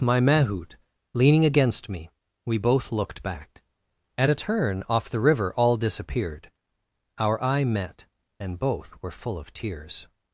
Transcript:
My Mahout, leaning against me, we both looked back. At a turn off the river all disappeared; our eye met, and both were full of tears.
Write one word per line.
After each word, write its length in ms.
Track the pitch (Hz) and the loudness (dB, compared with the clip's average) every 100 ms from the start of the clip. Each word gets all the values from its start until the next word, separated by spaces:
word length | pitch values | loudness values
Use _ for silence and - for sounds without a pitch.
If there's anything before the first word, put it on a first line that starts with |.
My 160 | 123 123 | 2 4
Mahout, 580 | 127 156 120 95 80 - _ _ _ | 4 4 2 -2 -8 -20 _ _ _
leaning 320 | 120 135 156 | 4 6 6
against 420 | 160 143 131 - - | 6 4 2 0 -8
me, 220 | 90 80 _ _ _ | -10 -10 _ _ _
we 140 | - 113 | -4 0
both 340 | 113 131 - | 2 2 0
looked 300 | 110 98 - | -4 -4 -6
back. 400 | 95 90 - _ _ _ _ _ _ - | -8 -8 -14 _ _ _ _ _ _ -2
At 140 | 139 | 0
a 60 | |
turn 500 | 147 - 220 120 95 - | 0 -2 -2 -2 -2 -2
off 200 | 113 - | -2 -2
the 120 | 113 | 0
river 340 | 135 139 92 | 2 2 -2
all 220 | - 120 120 | 0 2 2
disappeared; 760 | 110 - - 127 90 73 - _ _ _ _ _ _ - | -2 -4 -6 -4 -4 -8 -18 _ _ _ _ _ _ -4
our 240 | 110 110 | -2 0
eye 220 | 127 143 | 0 0
met, 440 | 131 104 92 - - _ _ _ | 0 0 -4 -10 -20 _ _ _
and 180 | 95 87 | -8 -4
both 420 | 135 98 - - | -2 -2 -6 -12
were 120 | 92 | -12
full 260 | - 120 90 | -8 -8 -8
of 140 | - | -10
tears. 560 | - 110 80 76 - - _ _ | -10 -8 -8 -12 -14 -14 _ _